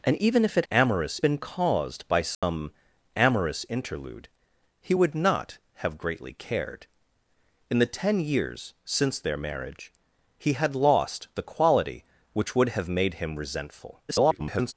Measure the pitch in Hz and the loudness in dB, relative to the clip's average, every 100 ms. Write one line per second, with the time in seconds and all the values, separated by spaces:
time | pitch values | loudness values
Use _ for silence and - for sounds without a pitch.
0 | - 156 220 240 220 - - 113 131 95 | 0 2 2 4 2 0 2 2 4 2
1 | 76 - 151 147 - - 180 95 65 - | -2 0 0 0 -4 -2 0 0 -2 -10
2 | - 87 85 - 90 80 73 _ _ _ | 0 0 0 -2 -2 -2 -6 _ _ _
3 | _ - 127 117 82 - - 120 - 76 | _ 2 2 4 0 -4 -6 -6 -6 -8
4 | 67 57 - _ _ _ _ _ - 185 | -10 -14 -18 _ _ _ _ _ -2 2
5 | 170 156 190 143 - - _ - 92 78 | 2 2 0 0 -6 -18 _ -6 -6 -4
6 | 85 82 65 - - 107 73 - - _ | -6 -6 -10 -14 -6 -4 -4 -10 -20 _
7 | _ _ _ _ _ _ _ 120 120 - | _ _ _ _ _ _ _ 2 2 2
8 | 196 208 151 135 67 60 - _ - - | 0 0 0 0 -2 -8 -16 _ -8 0
9 | 139 - 80 73 73 69 64 - - _ | 0 0 -4 -4 -4 -6 -8 -12 -20 _
10 | _ _ _ _ 151 131 151 135 143 117 | _ _ _ _ -2 0 0 4 6 6
11 | 69 - - - - - 165 127 76 60 | 2 -6 -8 -8 -8 2 4 4 2 -8
12 | _ _ _ 104 104 123 123 107 87 90 | _ _ _ -2 0 2 2 0 -2 0
13 | 95 - 80 76 73 78 73 - - - | 0 -2 -6 -6 -6 -8 -8 -14 -20 -18
14 | - - 139 - 151 - 123 | -4 2 2 2 -4 -2 -2